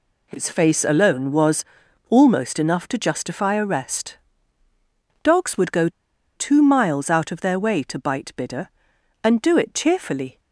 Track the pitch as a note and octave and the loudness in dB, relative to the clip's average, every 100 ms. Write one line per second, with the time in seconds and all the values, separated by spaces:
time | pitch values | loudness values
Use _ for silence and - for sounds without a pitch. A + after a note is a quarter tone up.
0 | _ _ _ C3+ - - E3 D#3 - D3+ | _ _ _ -12 -8 0 2 2 0 2
1 | G3+ B2+ C3+ D3+ D#3 D#3 - _ _ _ | 2 2 -2 2 2 0 -6 _ _ _
2 | _ A#3 C#4+ F3+ B2 - D#3 F3 - A#3+ | _ 6 6 4 -2 -2 0 -2 -4 -4
3 | - D3+ - - G3 G#3+ G#3 D3+ C3 - | -4 -4 -8 -4 -2 -2 -2 -4 -4 -10
4 | - - _ _ _ _ _ _ _ _ | -10 -18 _ _ _ _ _ _ _ _
5 | _ _ - F4+ - - F3+ F3+ E3+ _ | _ _ 2 2 0 -4 -2 0 -2 _
6 | _ _ _ _ - C#4+ C#4+ C#4 G3 C#3+ | _ _ _ _ 0 4 4 4 2 -2
7 | C#3+ E3 D#3 E3+ F#3+ F#3 G#3+ F#3+ C3 D3 | 0 0 0 -4 -2 -2 -2 -2 -4 -6
8 | D3 C3+ - - B2+ B2 F3+ _ _ _ | -4 -6 -8 -10 -8 -8 -10 _ _ _
9 | _ _ A3 A3+ E4 E4+ - - D#4 F#4 | _ _ 0 2 2 2 0 -2 0 0
10 | - C3+ C3 _ _ | -4 -8 -8 _ _